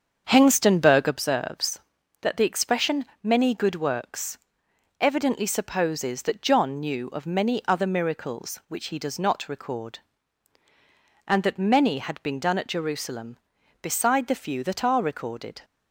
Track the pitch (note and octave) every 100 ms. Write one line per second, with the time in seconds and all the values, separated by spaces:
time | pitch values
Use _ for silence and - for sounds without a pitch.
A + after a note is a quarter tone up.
0 | _ _ - B3+ C#4 - G#3 F3+ D3+ C#3
1 | D3 C#3 - C3 - - - - _ _
2 | _ _ - - G#3+ - - A#3+ - D4
3 | B3 _ G#3 A#3 B3+ A3 G3+ F3 D#3 A#2+
4 | - - - - _ _ _ _ _ _
5 | C4 C#4 C#4 - G3+ - - F#3+ E3+ D#3
6 | C3 B2+ - - - C4+ C#3 C#3 D3+ C3
7 | B2 D3+ E3 F#3 G#3+ B3 - F3+ F#3+ F#3
8 | E3+ D#3 C#3+ A#2+ - - _ E3 - D#3
9 | D3 - G3 - - C#3+ - A#2+ A2+ -
10 | _ _ _ _ _ _ _ _ _ _
11 | _ _ - G3 F#3+ F#3 G3 C4 C4 C3+
12 | - D#3 D3 C#3 F3 F3+ - F3+ D#3 D3
13 | - A#2+ A#2 A#2+ _ _ _ _ D#3+ -
14 | A#3 C4+ B3 C4 - C3 C3 F#3+ A#3+ C4
15 | E3 - A#2+ A#2 A2+ - _ _ _